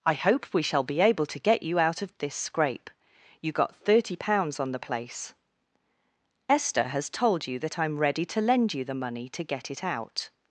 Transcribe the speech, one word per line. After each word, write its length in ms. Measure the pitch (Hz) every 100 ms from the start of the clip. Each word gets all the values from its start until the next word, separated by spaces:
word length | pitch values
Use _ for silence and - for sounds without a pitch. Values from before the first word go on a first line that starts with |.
"I 120 | -
hope 360 | 151 185 262 -
we 120 | 180
shall 180 | 151 147
be 180 | 131 147
able 280 | 208 190 151
to 100 | -
get 240 | 208 226
you 160 | 160 175
out 240 | 160 160
of 100 | 180 _
this 160 | -
scrape. 560 | - - - 147 - - _ _ _ - _
You 120 | 156
got 240 | 151 -
thirty 400 | - - 220 -
pounds 440 | 175 - 208 160 143
on 120 | 135
the 80 | 127
place. 560 | - 120 120 - - _ _ _ _ _ _ _ _ _ _ _ -
Esther 360 | 294 - -
has 240 | 123 139 143
told 360 | - 240 170
you 140 | 131 127
that 180 | 156 -
I'm 220 | 160 147
ready 260 | 147 143
to 160 | 175 220
lend 320 | 220 254 220
you 100 | 139
the 120 | 127
money 340 | 135 123 120 127
to 140 | -
get 260 | 160 135 -
it 140 | 139
out." 480 | 185 131 110 - - _ _